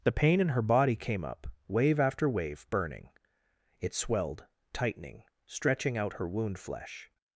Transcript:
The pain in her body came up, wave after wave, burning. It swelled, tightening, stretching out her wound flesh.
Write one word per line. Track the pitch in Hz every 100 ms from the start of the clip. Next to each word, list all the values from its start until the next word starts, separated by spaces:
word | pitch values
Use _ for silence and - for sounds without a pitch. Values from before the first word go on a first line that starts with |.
The | -
pain | - 151 185
in | 180
her | 123
body | 110 120 135
came | 113 - 101
up, | 71 - - - -
wave | 101 139 151
after | 139 - 147
wave, | 107 78 76 -
burning. | 98 82 57 50 _ _ _ _ _ _ _
It | 90
swelled, | - - 110 80 73 - _ _
tightening, | - 120 - 73 - _ _
stretching | _ - 147 170 143 117
out | 104
her | - 87
wound | 101 110 92
flesh. | - 62 - - - _ _